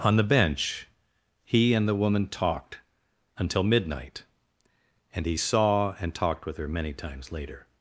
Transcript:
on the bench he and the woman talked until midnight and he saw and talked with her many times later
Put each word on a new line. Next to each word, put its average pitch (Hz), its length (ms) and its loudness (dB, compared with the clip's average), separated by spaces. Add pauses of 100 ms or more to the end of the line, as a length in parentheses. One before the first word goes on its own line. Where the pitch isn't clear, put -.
on 107 120 4
the 110 80 4
bench 104 640 0 (560)
he 120 320 4
and 107 120 2
the 107 60 0
woman 101 340 2
talked - 520 -4 (580)
until 92 240 0
midnight 87 640 -2 (880)
and 85 120 -4
he 82 120 -2
saw 101 640 2
and 85 140 -4
talked 82 320 -2
with 85 120 -8
her 78 100 -6
many 78 260 -4
times 67 380 -12
later 71 360 -12 (140)